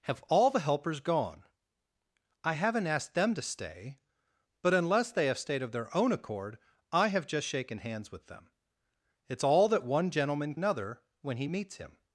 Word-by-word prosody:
"Have - - -5
all 265 - +7
the 275 - +1
helpers 150 0 -1
gone?" 135 - -1 1.0
"I 165 - +1
haven't 215 +4 0
asked 155 -1 -2
them 205 +6 +3
to - - -6
stay; 100 - -8 0.6
but 180 0 +4
unless 200 +7 +3
they 235 - +2
have 130 - 0
stayed 140 -3 -3
of 130 -3 -6
their 115 +4 -7
own 230 +7 +4
accord 105 - -6 0.3
I 175 +5 +5
have 195 -6 -1
just 150 -1 -2
shaken 130 -6 -5
hands 110 -1 -9
with - - -16
them. - - -19 0.8
It's - - -7
all 165 +10 +7
that 220 -8 +2
one 150 +8 +1
gentleman 145 -1 -1
another 200 +6 -3 0.2
when 135 -4 -5
he 140 +1 -3
meets 195 +5 -6
him." - - -16
150 Hz, 185 wpm, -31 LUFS, 130-190 Hz, 1.0 s, all